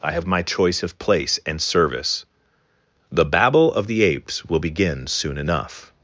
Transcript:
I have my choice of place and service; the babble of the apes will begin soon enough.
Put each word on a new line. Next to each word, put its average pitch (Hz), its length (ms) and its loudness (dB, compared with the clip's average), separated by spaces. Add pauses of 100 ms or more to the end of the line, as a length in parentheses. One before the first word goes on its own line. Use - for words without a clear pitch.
I 76 80 -2
have 82 140 -4
my 90 160 0
choice 90 400 0
of - 160 -6
place 85 480 0
and 78 160 -6
service; - 640 0 (840)
the 82 120 2
babble 123 480 4
of 104 140 -2
the 110 160 0
apes 78 420 0
will 82 160 0
begin 78 500 -2
soon 71 300 -4
enough. 76 540 -4 (120)